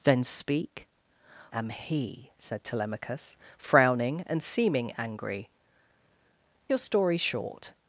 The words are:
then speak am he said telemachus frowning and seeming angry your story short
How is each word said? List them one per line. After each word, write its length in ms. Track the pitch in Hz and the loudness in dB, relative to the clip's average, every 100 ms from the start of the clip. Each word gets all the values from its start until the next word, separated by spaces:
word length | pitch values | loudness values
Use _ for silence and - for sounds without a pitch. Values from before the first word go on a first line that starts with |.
then 200 | - 127 | 4 4
speak 640 | 123 - - 143 - - - _ _ _ _ - - | 4 2 2 -2 -4 -12 -20 _ _ _ _ -20 -10
am 180 | 113 113 | -6 -6
he 600 | 110 - 156 117 - 120 _ | -10 -4 -4 -4 -10 -20 _
said 240 | - 107 | -10 -8
telemachus 760 | - 117 107 107 - 131 - - - - | -6 -4 -4 -6 -8 -10 -10 -14 -20 -20
frowning 640 | - 143 127 123 120 156 - | 4 6 6 2 -2 -4 -4
and 120 | 160 | 0
seeming 520 | - - 226 139 120 - | 2 2 2 2 -2 -8
angry 520 | 113 107 110 98 104 _ _ _ _ _ _ _ _ _ _ _ - | -8 -8 -8 -8 -10 _ _ _ _ _ _ _ _ _ _ _ -4
your 120 | 262 | -2
story 380 | - 208 185 170 | 2 2 4 2
short 540 | - 113 - - - _ | 0 -2 -6 -10 -16 _